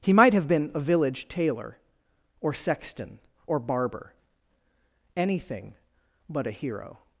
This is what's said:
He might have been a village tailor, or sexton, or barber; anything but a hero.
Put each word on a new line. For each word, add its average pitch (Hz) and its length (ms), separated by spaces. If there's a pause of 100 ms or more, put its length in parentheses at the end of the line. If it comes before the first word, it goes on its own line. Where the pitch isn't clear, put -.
He 190 120
might 220 200
have 185 140
been 151 260
a 156 60
village 143 480
tailor, 151 500 (640)
or 147 160
sexton, - 640 (260)
or 151 140
barber; 123 560 (1000)
anything 160 600 (520)
but 143 200
a 110 40
hero. 107 500 (200)